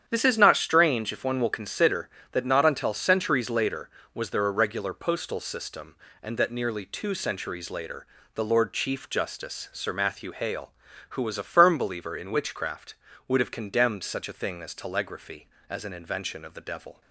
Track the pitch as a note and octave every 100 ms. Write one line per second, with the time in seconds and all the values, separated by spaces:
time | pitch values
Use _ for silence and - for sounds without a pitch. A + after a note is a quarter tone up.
0 | _ A3+ C4+ A3 G3+ D3 - D#3+ E3+ A#2+
1 | A2 G#2 C3 C3 A#2 - G#2 - E3 F2+
2 | - - - C3 B2 C3+ D#3 C#3 A#2+ G#2
3 | - F#3 - C#3 A#2 A2+ G#2+ D#2+ - -
4 | - A2 A#2 A2 G2+ G2+ A2 A2+ G2 -
5 | - E3+ - F#2+ - E2+ - D#2 D#2 _
6 | - - - A#2 A#2 A#2+ A#2+ G#2+ F#2+ -
7 | G#3 F#3+ A#2+ F#2+ - F2+ E2+ F2+ E2 C#2
8 | - - _ - G#2+ A#2 G#2+ - - C3+
9 | - G2+ E2 - D2 - - - G#2+ F#2
10 | G2+ - G2 - A2+ F2 C#2 _ - -
11 | - - A#2 G2+ - - F3+ D#3 G#2+ F2+
12 | E2 E2 F#2 A#2+ C#3+ - D#2+ D2+ - -
13 | - - - B2+ A#2+ - G#2+ A#2+ B2 G2+
14 | - G#2 - - G#2 F2 E2 - F#2+ F#2+
15 | F#2+ F2 - D#2 _ _ _ G2 G2+ F2+
16 | E2+ F#2+ F#2+ D#2+ D#2+ E2+ D#2+ E2+ - -
17 | _